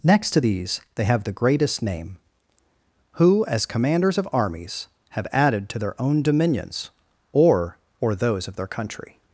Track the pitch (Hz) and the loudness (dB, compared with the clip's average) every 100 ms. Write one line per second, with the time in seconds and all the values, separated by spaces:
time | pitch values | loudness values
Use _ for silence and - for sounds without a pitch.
0 | 156 208 - - 117 92 90 - _ - | 4 4 4 0 2 0 -4 -10 _ -4
1 | 107 120 101 95 120 147 151 - 107 85 | 0 0 -2 -2 0 2 0 -2 -4 -6
2 | 82 90 _ _ _ _ _ _ _ _ | -10 -16 _ _ _ _ _ _ _ _
3 | _ - 170 202 214 113 - 113 127 165 | _ 2 4 4 0 -2 -2 -2 0 2
4 | 190 185 190 131 104 85 85 - - _ | 2 0 -2 -2 -2 -4 -12 -14 -16 _
5 | _ - 98 131 143 107 101 113 104 - | _ -8 -4 2 2 0 -4 -6 -6 -4
6 | 131 151 147 151 170 117 85 - - _ | 0 2 2 2 2 -2 -4 -12 -14 _
7 | _ _ _ 139 170 101 87 - _ _ | _ _ _ 4 6 4 0 -8 _ _
8 | 117 98 120 98 90 90 95 - 104 - | -2 0 0 -2 -6 -8 -8 -6 -8 -10
9 | - _ _ | -16 _ _